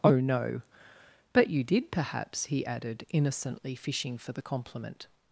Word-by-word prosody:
"Oh 130 - +10
no." 130 -1 +1 0.7
"But 245 -1 +8
you 140 -5 +1
did, 240 - +2
perhaps," - - -2
he 140 - -1
added, 120 -1 -6
innocently 135 -4 0
fishing 130 -1 -3
for 125 - -9
the 135 - -8
compliment. 120 -4 -7
130 Hz, 145 wpm, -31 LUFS, 125-145 Hz, 0.7 s, Oh